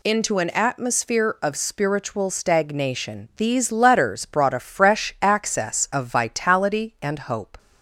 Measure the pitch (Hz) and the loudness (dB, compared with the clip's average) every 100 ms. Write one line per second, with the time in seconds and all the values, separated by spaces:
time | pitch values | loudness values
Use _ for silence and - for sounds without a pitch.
0 | 208 226 214 196 170 - 226 - 247 226 | 0 0 0 -2 0 0 -2 -2 -4 -4
1 | - 233 220 - 151 139 - - 196 202 | -2 0 0 -2 -4 -4 -8 -2 0 0
2 | - 202 190 - - 165 151 143 139 123 | -4 -4 -4 -2 2 2 2 -2 -2 -4
3 | - 107 104 - 220 254 233 220 247 233 | -8 -12 -16 -4 0 0 0 4 4 6
4 | 120 98 - 151 135 127 - - 196 214 | 2 -4 -4 0 0 0 -8 4 4 4
5 | - - 196 208 - - 110 - - 143 | -2 0 2 2 0 -6 -4 -4 -4 -4
6 | 123 127 117 - - 185 202 214 220 _ | -2 -2 -2 -2 2 2 2 -2 -6 _
7 | 143 147 - 113 92 - _ _ | -8 -6 -6 -6 -8 -20 _ _